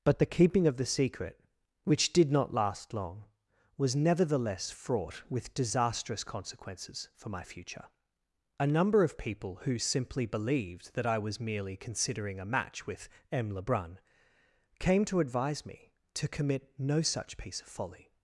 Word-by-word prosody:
But 145 Hz, -1 st, +5 dB
the 155 Hz, -, +7 dB
keeping 175 Hz, +3 st, +6 dB
of 145 Hz, -6 st, +4 dB
the 130 Hz, -, -1 dB
secret, 130 Hz, +1 st, -1 dB, 0.4 s
which 150 Hz, -, +5 dB
did 175 Hz, -5 st, +7 dB
not 140 Hz, -5 st, +3 dB
last 105 Hz, -1 st, -1 dB
long, 100 Hz, 0 st, -7 dB, 0.5 s
was 135 Hz, -2 st, +2 dB
nevertheless 145 Hz, -, +2 dB
fraught -, -, -4 dB
with 125 Hz, -3 st, -5 dB
disastrous 120 Hz, -2 st, 0 dB
consequences -, -, -9 dB
for -, -, -12 dB
my -, -, -7 dB
future. -, -, -13 dB, 0.7 s
A 140 Hz, -, +3 dB
number 185 Hz, +8 st, +6 dB
of 160 Hz, -, 0 dB
people 100 Hz, -4 st, -7 dB
who 130 Hz, -3 st, 0 dB
simply 125 Hz, +2 st, 0 dB
believed 110 Hz, -5 st, -3 dB
that 125 Hz, -, -1 dB
I 115 Hz, -1 st, +3 dB
was 105 Hz, 0 st, -4 dB
merely 105 Hz, -5 st, -4 dB
considering 105 Hz, -3 st, -2 dB
a 95 Hz, -, -9 dB
match 125 Hz, +6 st, -2 dB
with -, -, -9 dB, 0.2 s
M. 110 Hz, -5 st, -2 dB
Lebrun 95 Hz, -2 st, -2 dB, 0.8 s
came 190 Hz, +4 st, +5 dB
to 190 Hz, -3 st, +1 dB
advise 140 Hz, 0 st, -1 dB
me -, -, -17 dB, 0.2 s
to 150 Hz, -, -1 dB
commit 135 Hz, -3 st, -2 dB
no 145 Hz, +3 st, +2 dB
such 155 Hz, -, -1 dB
piece -, -, -7 dB
of -, -, -23 dB
folly. -, -, -10 dB
125 Hz, 160 wpm, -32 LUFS, 105-150 Hz, 0.8 s, the